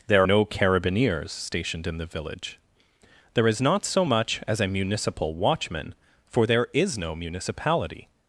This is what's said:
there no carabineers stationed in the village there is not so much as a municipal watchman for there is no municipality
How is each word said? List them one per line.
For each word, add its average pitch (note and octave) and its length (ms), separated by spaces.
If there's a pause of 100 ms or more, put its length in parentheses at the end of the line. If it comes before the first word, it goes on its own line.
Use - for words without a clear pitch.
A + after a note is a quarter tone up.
there G2 180
no G#2 220
carabineers F#2 840
stationed - 560
in E2 120
the E2 80
village - 520 (760)
there A2+ 120
is A2 140
not D#3+ 240
so F#3+ 200
much A#2 440
as G#2+ 120
a G2+ 80
municipal F#2+ 680
watchman F#2 580 (320)
for A2+ 220
there A#2 260
is D3 240
no E2 180
municipality F2 960 (200)